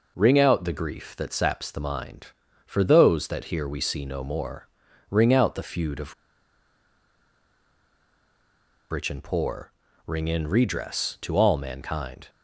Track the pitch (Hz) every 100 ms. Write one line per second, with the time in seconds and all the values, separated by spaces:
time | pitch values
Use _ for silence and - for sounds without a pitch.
0 | _ - 107 143 139 117 87 76 80 67
1 | - - 76 - 82 - - - 71 69
2 | - - - _ _ _ _ 98 95 160
3 | 131 80 - 76 - 80 71 71 - 73
4 | 69 69 67 78 64 - _ _ _ _
5 | _ 104 117 131 101 - - - 80 71
6 | 73 - _ _ _ _ _ _ _ _
7 | _ _ _ _ _ _ _ _ _ _
8 | _ _ _ _ _ _ _ _ _ 78
9 | - 71 - 87 71 52 - _ _ _
10 | - 80 80 82 78 104 120 67 55 -
11 | - - - 85 107 76 67 65 - 78
12 | 65 64 - _